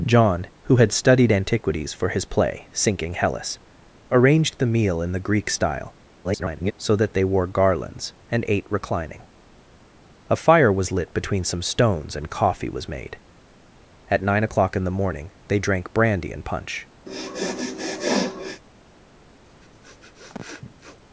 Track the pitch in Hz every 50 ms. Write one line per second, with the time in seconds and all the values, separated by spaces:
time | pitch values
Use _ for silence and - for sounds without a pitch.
0 | - 120 117 117 113 104 90 87 90 - - - - - 135 117 120 101 - -
1 | - 135 127 127 123 113 110 98 95 - 120 113 - 92 80 80 76 - - -
2 | 90 90 - 98 - - - 107 90 62 - - - - - - - 117 98 -
3 | 80 85 87 - - 90 65 57 - - - - - _ _ - - - _ -
4 | - - 131 123 123 135 151 160 156 - - - 135 117 113 117 110 98 85 85
5 | 85 87 90 92 92 - 104 104 - - - - 92 82 71 64 - - - -
6 | - - - - - 90 101 - 87 87 78 - 85 101 - - - - 107 104
7 | 110 101 - 95 95 95 98 95 90 92 95 95 95 95 90 76 57 - - -
8 | - - - _ - - 117 117 - - 104 98 - - 104 95 - - 107 87
9 | 80 - - - - - _ _ - - - - _ _ - _ - _ _ -
10 | - - - - _ - 113 - - - 165 165 143 110 95 95 92 - 92 92
11 | 80 - - - 90 - 104 95 87 - - 87 87 - - - 123 110 95 78
12 | 71 78 - 76 71 - - - 110 95 90 - - 57 - 65 - - 76 65
13 | 55 - - - _ - _ - - _ - _ _ - _ - - _ - -
14 | - - 101 98 95 101 101 104 - 92 - 113 95 92 - 98 92 90 90 98
15 | 98 92 82 73 76 95 _ - - - 101 104 95 101 98 90 87 - - 110
16 | 113 113 104 90 80 - - - 76 - - 69 - - - - - - _ -
17 | - - - - - - - - - - - - - - - - - - - -
18 | - - - 196 - - - - - - - - - - - - - - - -
19 | - _ - - - - - - - - - - - - - - - - - -
20 | - - - - - - - - - - - - - - - - - - - -
21 | - -